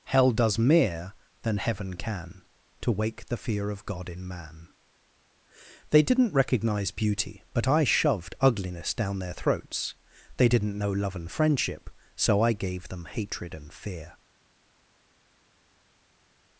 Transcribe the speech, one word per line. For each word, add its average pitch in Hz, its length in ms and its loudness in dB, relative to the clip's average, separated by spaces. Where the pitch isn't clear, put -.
'Hell 131 280 4
does 113 260 2
mere 113 560 2
than 107 140 0
Heaven 95 380 -4
can 90 500 -8
to - 100 0
wake 107 360 -2
the 117 100 -4
fear 104 320 -2
of 101 160 -8
God 90 240 -6
in 90 180 -8
man.' 82 420 -12
They 156 120 8
didn't 233 320 2
recognize 107 580 2
beauty, 104 520 -2
but 123 140 2
I 151 160 4
shoved 120 560 0
ugliness 92 540 0
down 98 260 -2
their 90 140 -6
throats; - 600 -4
they 123 100 6
didn't 104 320 2
know 101 140 -2
love 98 240 -2
and 85 140 -6
friendship, - 600 0
so 104 260 2
I 117 120 4
gave 92 340 -4
them 87 180 -8
hatred 95 480 -6
and 73 200 -14
fear. 82 440 -10